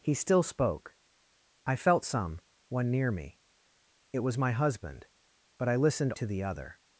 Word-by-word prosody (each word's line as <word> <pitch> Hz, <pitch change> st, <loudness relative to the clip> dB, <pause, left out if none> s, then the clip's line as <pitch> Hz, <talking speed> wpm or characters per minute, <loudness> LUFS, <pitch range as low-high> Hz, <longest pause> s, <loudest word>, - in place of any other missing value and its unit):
"He 150 Hz, -, +1 dB
still 185 Hz, +6 st, +5 dB
spoke. 170 Hz, -, -2 dB, 0.7 s
I 130 Hz, -, +1 dB
felt 175 Hz, +6 st, +4 dB
some 90 Hz, -, -3 dB, 0.3 s
one 125 Hz, -1 st, 0 dB
near 130 Hz, 0 st, +2 dB
me. 85 Hz, -9 st, -8 dB, 0.7 s
It 130 Hz, -, -2 dB
was 130 Hz, -1 st, 0 dB
my 130 Hz, -1 st, +2 dB
husband; 115 Hz, -, -2 dB, 0.5 s
but 125 Hz, -1 st, 0 dB
I 120 Hz, -, +3 dB
listened 145 Hz, 0 st, +3 dB
to 120 Hz, -, -5 dB
the 100 Hz, -2 st, -4 dB
other. 95 Hz, -7 st, -7 dB
125 Hz, 165 wpm, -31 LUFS, 100-135 Hz, 0.7 s, still